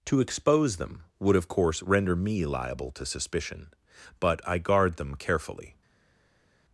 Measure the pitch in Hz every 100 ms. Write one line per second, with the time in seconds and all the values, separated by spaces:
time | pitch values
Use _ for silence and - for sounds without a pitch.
0 | - 139 123 - - 156 147 90 67 -
1 | - _ 98 95 87 - 85 78 92 98
2 | 95 87 101 107 73 65 62 62 64 -
3 | - 73 - 85 - 82 78 _ _ -
4 | - - 90 82 - 87 87 98 95 85
5 | 71 69 - 82 - 50 - _ _ _
6 | _ _ _ _ _ _ _